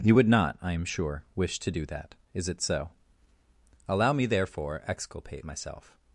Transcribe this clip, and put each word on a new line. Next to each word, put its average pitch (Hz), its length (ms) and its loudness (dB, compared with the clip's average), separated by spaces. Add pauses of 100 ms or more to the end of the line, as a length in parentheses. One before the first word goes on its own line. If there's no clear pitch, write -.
You 110 120 8
would 117 140 8
not, 107 340 4
I 90 100 -4
am 85 140 -2
sure, 76 380 -4 (120)
wish 90 240 -2
to 98 120 -4
do 80 160 -4
that; - 280 -12 (180)
is 90 160 -4
it 85 140 -6
so? 78 280 -2 (960)
Allow 104 240 2
me 135 140 0
therefore 90 600 -2
exculpate - 600 -10
myself. - 540 -14 (160)